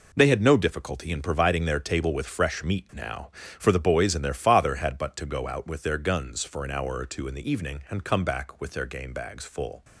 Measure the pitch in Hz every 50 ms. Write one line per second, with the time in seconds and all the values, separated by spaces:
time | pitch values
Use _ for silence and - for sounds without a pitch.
0 | _ - - - 139 143 131 104 104 131 147 113 85 80 - 73 - - 73 71
1 | - 80 85 73 73 87 80 73 85 87 87 82 82 80 73 73 - - 85 85
2 | 80 85 71 69 71 - - - 87 80 - - - 85 98 92 - _ - -
3 | 57 57 55 - - - _ - - - - - - 110 92 90 76 92 82 82
4 | 95 101 85 80 71 71 67 - - 113 120 101 73 76 67 67 76 71 67 69
5 | 76 73 _ - 80 71 69 65 64 64 62 73 - - 80 73 - 78 78 76
6 | 73 90 92 80 65 62 60 - - - - 73 71 69 69 69 67 65 65 64
7 | 65 - - - 65 65 65 - - - 147 113 85 69 69 71 - - 107 101
8 | - - - 98 90 80 67 65 65 - - _ 71 65 - 76 65 62 65 64
9 | 65 64 64 64 60 - 104 - - - - - 69 53 50 - _ - - -